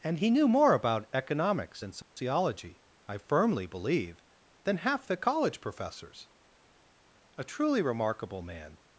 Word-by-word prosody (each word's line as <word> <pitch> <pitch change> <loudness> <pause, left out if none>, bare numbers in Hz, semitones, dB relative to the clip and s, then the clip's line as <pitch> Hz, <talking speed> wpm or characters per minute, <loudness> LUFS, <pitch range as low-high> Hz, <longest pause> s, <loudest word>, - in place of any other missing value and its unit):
And 160 +2 -2
he 210 +7 +2
knew 285 +5 +6
more 275 +4 +7
about 110 -3 0
economics 150 - -1
and 100 -3 -11
sociology, - - -4 0.3
I 100 - -8
firmly 145 - +1
believe, 85 -1 -3 0.4
than 200 0 0
half 270 +7 -1
the 185 -2 -1
college 250 - 0
professors. - - -11 1.1
A - - -6
truly 295 -6 0
remarkable 110 - -3
man. 80 -3 -14
150 Hz, 135 wpm, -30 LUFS, -, 1.1 s, more